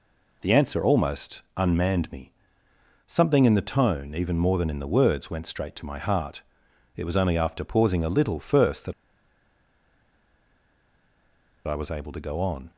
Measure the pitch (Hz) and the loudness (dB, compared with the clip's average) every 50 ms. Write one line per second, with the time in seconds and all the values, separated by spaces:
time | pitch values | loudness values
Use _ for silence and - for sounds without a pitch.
0 | _ _ _ _ _ _ _ _ - 92 110 139 143 - - - 87 107 147 123 | _ _ _ _ _ _ _ _ 0 4 4 4 4 2 0 0 2 4 4 4
1 | 82 71 73 - - - - - _ _ _ - 95 92 85 85 90 95 95 90 | 2 0 -2 -4 -8 -10 -10 -14 _ _ _ 0 2 2 2 2 2 2 2 0
2 | 78 - - 67 69 _ _ _ _ _ _ _ _ _ _ _ _ _ _ _ | -2 -4 -8 -14 -16 _ _ _ _ _ _ _ _ _ _ _ _ _ _ _
3 | _ _ - - 170 160 147 139 131 120 107 101 92 - - 135 131 110 82 69 | _ _ 0 2 2 4 4 6 6 6 6 4 0 0 0 2 2 2 0 -2
4 | 69 71 76 82 90 85 85 82 87 90 92 87 85 80 73 71 71 71 90 127 | -6 -6 -4 -4 -2 0 0 0 2 2 2 0 0 -2 -2 -4 -4 -2 0 2
5 | 139 107 78 69 - - 85 80 76 - - - 76 73 _ - - 71 71 73 | 2 2 2 0 -6 -8 -8 -8 -6 -6 -6 -6 -8 -8 _ -12 -12 -10 -10 -8
6 | - 107 101 87 78 71 - - _ _ _ _ _ _ _ _ _ _ _ - | -2 -2 -2 -2 -2 -6 -12 -16 _ _ _ _ _ _ _ _ _ _ _ -8
7 | 87 85 82 95 95 90 85 82 82 80 - - 78 - - - 113 104 92 87 | -6 -2 0 0 2 2 2 2 0 -2 -2 -6 -10 0 2 2 2 4 2 0
8 | 80 80 92 139 147 - 87 76 - - - 143 120 78 71 - - - - _ | 0 0 0 0 0 0 -4 -6 -4 2 4 4 4 4 0 -6 -10 -10 -12 _
9 | _ _ _ _ _ _ _ _ _ _ _ _ _ _ _ _ _ _ _ _ | _ _ _ _ _ _ _ _ _ _ _ _ _ _ _ _ _ _ _ _
10 | _ _ _ _ _ _ _ _ _ _ _ _ _ _ _ _ _ _ _ _ | _ _ _ _ _ _ _ _ _ _ _ _ _ _ _ _ _ _ _ _
11 | _ _ _ _ _ _ _ _ _ _ _ _ _ 76 73 73 76 - 82 76 | _ _ _ _ _ _ _ _ _ _ _ _ _ -4 -4 -4 -4 -6 -6 -8
12 | 71 76 71 76 69 73 73 82 95 95 80 67 65 - _ | -8 -8 -10 -10 -8 -6 -4 -2 -2 -2 -4 -6 -10 -14 _